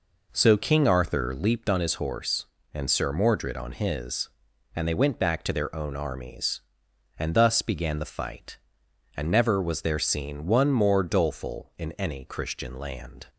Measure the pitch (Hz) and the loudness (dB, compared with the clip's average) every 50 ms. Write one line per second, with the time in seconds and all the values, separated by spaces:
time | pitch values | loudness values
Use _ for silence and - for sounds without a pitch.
0 | _ _ _ _ _ _ - - - 117 107 101 - - 151 156 147 117 92 90 | _ _ _ _ _ _ -4 4 6 6 6 6 4 2 2 4 6 6 4 4
1 | 87 - - 69 62 62 65 67 76 110 120 117 _ - 95 90 85 82 - - | 4 2 0 -2 0 -2 -4 0 0 0 0 0 _ 0 0 2 0 0 -2 -2
2 | 82 67 62 57 - - - - - _ _ _ _ _ - 76 69 65 - - | -4 -4 -4 -6 -4 -4 -4 -4 -6 _ _ _ _ _ -6 -4 -2 -2 0 0
3 | - 71 71 82 104 117 110 - - 69 60 60 62 65 65 - 107 95 78 65 | 0 0 0 2 2 2 2 2 -2 -6 -6 -6 -6 -8 -4 -2 -2 -2 -2 -2
4 | 60 62 - - - - _ _ _ _ _ _ _ _ - - 80 82 82 90 | -4 -6 -6 -6 -8 -8 _ _ _ _ _ _ _ _ -4 -2 0 0 2 2
5 | 131 147 135 - 98 87 82 - - - 76 78 73 - - 80 76 73 69 69 | 2 0 2 0 0 0 0 -2 -4 -4 -2 -2 -2 -4 -4 -6 -6 -4 -4 -4
6 | 73 69 65 65 64 64 - - - - - - _ _ _ _ _ _ _ _ | -6 -6 -6 -8 -10 -12 -10 -6 -6 -6 -6 -6 _ _ _ _ _ _ _ _
7 | _ _ _ - 82 80 82 110 117 113 - - - - 95 76 82 78 76 76 | _ _ _ -4 -4 0 4 4 4 4 4 0 -2 -2 -4 -2 -2 -2 -2 -2
8 | 76 - - - 64 57 55 - _ - - _ _ _ _ _ _ _ _ _ | -4 -6 -6 -8 -6 -6 -8 -12 _ -18 -18 _ _ _ _ _ _ _ _ _
9 | _ _ _ - 73 80 92 117 113 117 101 98 90 82 80 - - 82 76 76 | _ _ _ -4 0 2 4 4 4 4 2 2 2 0 -2 -2 0 0 0 0
10 | - - - 76 69 71 73 71 76 87 110 127 139 147 139 117 104 101 101 98 | 0 -2 -2 -2 -4 -6 -8 -6 0 2 4 4 4 4 4 4 4 4 4 4
11 | 92 80 - 95 85 78 - - - 64 58 55 - _ _ - 82 76 - - | 2 2 2 2 2 2 0 -4 -6 -6 -6 -8 -10 _ _ -6 -6 -6 -4 -4
12 | 98 82 71 67 65 _ - - 71 67 - - - 64 64 65 69 71 65 62 | -4 -4 -4 -6 -10 _ -6 -6 -6 -6 -6 -8 -8 -8 -8 -8 -8 -8 -8 -8
13 | 60 65 62 - - - _ | -10 -14 -14 -16 -18 -18 _